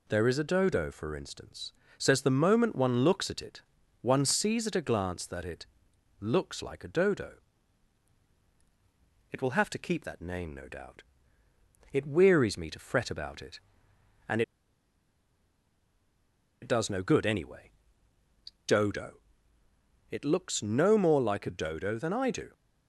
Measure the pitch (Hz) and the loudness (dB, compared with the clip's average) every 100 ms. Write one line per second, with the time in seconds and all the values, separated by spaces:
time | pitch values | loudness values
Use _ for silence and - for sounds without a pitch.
0 | _ 107 117 131 151 185 190 98 76 - | _ 2 2 2 0 0 2 0 -4 -6
1 | 76 73 71 - - - - _ _ - | -8 -8 -10 -16 -18 -16 -16 _ _ 0
2 | - 135 - 131 165 226 233 131 127 123 | 2 4 4 4 4 4 2 2 2 4
3 | 143 185 - - - - _ _ _ _ | 4 2 -4 -8 -12 -16 _ _ _ _
4 | 110 135 139 - 208 233 220 - 139 110 | 2 2 4 2 2 0 -2 -4 0 0
5 | 95 87 - 90 87 80 - _ _ _ | 0 -4 -8 -8 -8 -10 -16 _ _ _
6 | _ _ 104 123 - - 123 156 90 156 | _ _ 0 0 -2 -10 -10 -12 -6 0
7 | 196 190 - - _ _ _ _ _ _ | 0 0 -8 -14 _ _ _ _ _ _
8 | _ _ _ _ _ _ _ _ _ _ | _ _ _ _ _ _ _ _ _ _
9 | _ _ _ - 131 151 202 - - 170 | _ _ _ -4 0 0 -2 -4 -4 -4
10 | - 78 87 90 85 69 65 65 65 - | -4 -10 -8 -6 -6 -10 -14 -14 -16 -20
11 | - _ _ _ _ _ _ _ - 139 | -20 _ _ _ _ _ _ _ -6 -6
12 | 143 147 190 170 113 - 80 - - 127 | -2 6 6 6 4 0 -10 -12 -4 -2
13 | - 78 71 71 65 - _ _ _ _ | -2 -8 -8 -10 -16 -18 _ _ _ _
14 | _ _ - 113 117 _ _ _ _ _ | _ _ -4 -2 -2 _ _ _ _ _
15 | _ _ _ _ _ _ _ _ _ _ | _ _ _ _ _ _ _ _ _ _
16 | _ _ _ _ _ _ 127 120 107 95 | _ _ _ _ _ _ -2 0 0 -4
17 | 95 147 104 104 76 - - _ _ _ | 2 2 2 -2 -4 -16 -20 _ _ _
18 | _ _ _ _ - _ - 107 104 - | _ _ _ _ -20 _ 2 2 2 -2
19 | - - _ _ _ _ _ _ _ _ | -12 -18 _ _ _ _ _ _ _ _
20 | _ 110 143 175 - - 104 117 185 220 | _ -8 -2 -2 -2 -6 0 2 4 6
21 | 175 147 113 101 117 90 80 78 92 113 | 6 4 2 -2 -4 -6 -6 -4 -4 -4
22 | 156 220 269 - 58 _ _ _ | -4 -2 -2 -4 -10 _ _ _